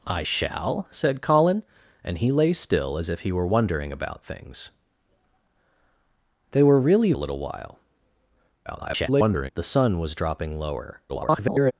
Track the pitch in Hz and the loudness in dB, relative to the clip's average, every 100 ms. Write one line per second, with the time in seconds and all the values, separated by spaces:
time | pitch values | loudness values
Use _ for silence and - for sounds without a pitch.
0 | - 85 78 - - - - 151 - - | -6 -6 -4 -4 -4 -4 -4 -4 -6 -2
1 | 151 135 - 156 170 202 - _ _ _ | -2 -2 2 4 4 2 -6 _ _ _
2 | - 85 120 139 160 175 - 82 67 73 | -8 0 2 4 2 2 0 0 0 -4
3 | 87 85 98 90 90 110 107 78 73 67 | -4 -4 -2 -2 2 2 2 -2 -6 -8
4 | - - - - - - - _ _ _ | -10 -10 -14 -14 -12 -14 -16 _ _ _
5 | _ _ _ _ _ _ _ _ _ _ | _ _ _ _ _ _ _ _ _ _
6 | _ _ _ _ _ 139 143 139 135 208 | _ _ _ _ _ 4 6 6 6 4
7 | 220 131 71 69 69 - - - _ _ | 4 2 -2 -4 -6 -10 -14 -18 _ _
8 | _ _ _ _ _ _ - 78 - - | _ _ _ _ _ _ -14 -12 -8 -4
9 | - 139 110 80 67 - - 139 127 87 | 0 2 2 0 -4 -6 -2 2 2 0
10 | 80 76 82 76 80 78 76 65 - - | -2 -4 -4 -4 -6 -6 -6 -6 -10 -18
11 | _ 67 - 156 - 139 139 | _ -6 -2 0 0 2 0